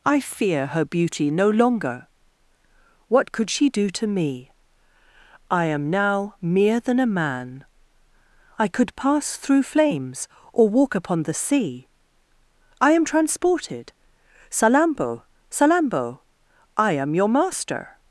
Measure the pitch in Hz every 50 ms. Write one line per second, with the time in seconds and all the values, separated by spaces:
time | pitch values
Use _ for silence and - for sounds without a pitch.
0 | _ 262 294 285 - - - - 240 196 165 139 131 143 - 165 151 - - 170
1 | 170 160 - - 151 147 151 170 196 208 214 220 240 247 247 214 160 131 120 127
2 | - _ _ _ _ _ _ _ _ _ _ _ _ _ _ _ _ _ _ _
3 | _ _ 220 262 - - - - 226 180 - - 285 277 - 208 202 196 180 -
4 | 226 214 202 185 165 147 131 123 127 _ _ _ _ _ _ _ _ _ _ _
5 | _ _ _ - - _ - - _ _ 185 175 170 156 151 143 143 147 175 196
6 | 202 202 202 202 196 202 - _ 180 165 180 190 202 214 220 233 - - 247 254
7 | 262 233 202 180 160 147 131 127 127 127 127 135 143 _ _ _ _ _ _ _
8 | _ _ _ _ _ _ _ _ _ _ _ - 220 214 - - 247 - _ -
9 | - 269 285 302 294 - - - - - 277 277 262 - - 302 311 294 262 139
10 | 131 127 127 - - _ _ - - - - - 226 208 208 262 285 - - 190
11 | - - 180 165 151 - 151 - - - 277 285 226 147 123 127 - _ _ _
12 | _ _ _ _ _ _ _ _ _ _ _ _ _ _ _ _ 254 294 320 339
13 | 320 - - 320 320 302 - - - 359 359 302 - - 131 120 117 - _ _
14 | _ _ _ _ _ _ _ - - _ - - 226 220 247 285 330 339 285 -
15 | 147 120 117 117 _ _ _ _ _ _ - - 285 294 339 359 320 247 180 143
16 | 123 120 123 - _ _ _ _ _ _ _ _ _ _ _ - 214 214 165 139
17 | 135 147 156 180 196 214 233 277 359 370 - - - - 131 - - - - _
18 | _ _